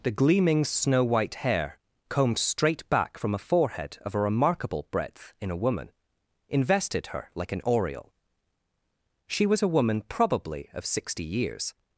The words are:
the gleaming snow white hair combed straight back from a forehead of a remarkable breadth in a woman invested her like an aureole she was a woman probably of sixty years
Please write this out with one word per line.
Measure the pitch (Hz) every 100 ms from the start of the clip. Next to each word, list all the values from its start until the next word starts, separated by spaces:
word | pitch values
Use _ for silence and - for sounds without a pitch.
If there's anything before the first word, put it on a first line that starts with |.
the | 127
gleaming | 104 139 196 175 156
snow | 147 - 139 131
white | 123 117 107
hair | - 135 95 73 - _ _ _
combed | - 127 110
straight | - - 156 165 -
back | 131 - -
from | 107
a | 104
forehead | - 175 139 - 76 -
of | 101
a | 104
remarkable | 104 110 147 175 - 78 -
breadth | 90 76 - - _
in | 98
a | 87
woman | 117 98 57 _ _ _ _ _ _
invested | 139 131 196 - 87 -
her | - -
like | - 87
an | 95
aureole | - 120 85 67 - _ _ _ _ _ _ _ _ _ _ _ _
she | -
was | 202 214
a | 196
woman | 160 117 110
probably | - - 226 113 80 73 71
of | -
sixty | - - - -
years | 80 107 95 52 - _ _